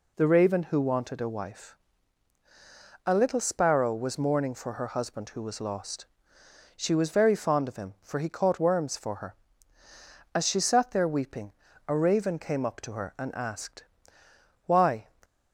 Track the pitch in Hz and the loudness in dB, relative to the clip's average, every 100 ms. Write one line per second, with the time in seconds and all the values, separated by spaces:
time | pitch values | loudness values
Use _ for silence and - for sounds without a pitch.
0 | _ - 156 170 180 185 160 151 135 127 | _ 0 4 6 6 4 0 0 0 -2
1 | 123 127 117 110 95 110 - _ _ _ | -4 -6 -6 -6 -8 -12 -20 _ _ _
2 | _ _ _ _ _ - - - - - | _ _ _ _ _ -20 -20 -20 -20 -6
3 | - 190 262 247 - - 170 147 123 113 | 0 2 4 0 -4 2 4 4 2 0
4 | 127 135 143 147 139 127 123 117 120 127 | -4 -2 0 0 -2 -6 -8 -6 -4 -4
5 | 120 - 104 - 110 - 107 101 - - | -6 -8 -10 -8 -10 -6 -6 -6 -8 -14
6 | - _ _ _ - - - - - 160 | -16 _ _ _ -20 -20 -20 -10 0 0
7 | 160 202 220 208 - 147 131 117 95 - | 2 4 4 2 0 0 0 -8 -12 -14
8 | - 143 160 - 190 175 165 180 143 - | -8 -6 -6 0 0 2 2 0 -2 -6
9 | 110 104 98 _ _ _ _ _ - - | -8 -8 -10 _ _ _ _ _ -20 -20
10 | - - _ 170 165 196 - 240 247 196 | -20 -20 _ -2 0 0 2 2 2 0
11 | 170 151 131 117 104 _ _ _ - 151 | 0 0 -4 -8 -12 _ _ _ -4 2
12 | 165 214 202 165 - 143 123 - - 110 | 4 2 0 -6 -4 -2 -2 -6 -12 -8
13 | 98 - 131 - 120 104 - - _ _ | -8 -6 -8 -6 -8 -8 -14 -16 _ _
14 | _ _ _ _ _ _ - 175 175 113 | _ _ _ _ _ _ 2 4 4 2
15 | - _ _ _ _ | -10 _ _ _ _